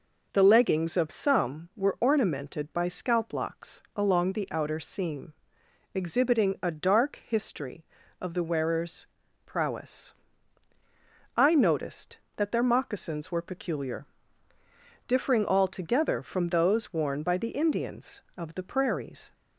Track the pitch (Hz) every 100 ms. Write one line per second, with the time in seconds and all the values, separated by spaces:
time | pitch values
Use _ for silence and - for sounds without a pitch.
0 | _ _ _ 196 196 220 226 156 165 185
1 | 160 - 294 254 127 151 170 - 196 -
2 | 247 294 202 139 143 151 147 170 175 -
3 | - 233 226 139 117 - - - _ -
4 | 202 180 180 190 - 160 151 156 - -
5 | 175 147 135 - _ _ _ _ _ 196
6 | 180 240 254 233 196 190 180 156 185 208
7 | 285 - - 220 - - 135 - _ _
8 | - _ 180 170 165 160 160 165 170 -
9 | - _ _ _ - 180 151 113 - -
10 | - _ _ _ _ _ _ _ _ _
11 | _ _ _ - 285 330 190 151 - -
12 | - - _ - 202 233 247 240 262 196
13 | - 151 151 170 - 185 - 151 135 113
14 | 143 _ _ _ _ _ _ _ - _
15 | - 254 - 233 208 190 190 - 165 254
16 | 269 123 - 185 175 170 175 220 - 165
17 | 151 139 160 180 226 269 330 214 123 -
18 | - - _ - 160 170 180 262 269 160
19 | - 147 - _ _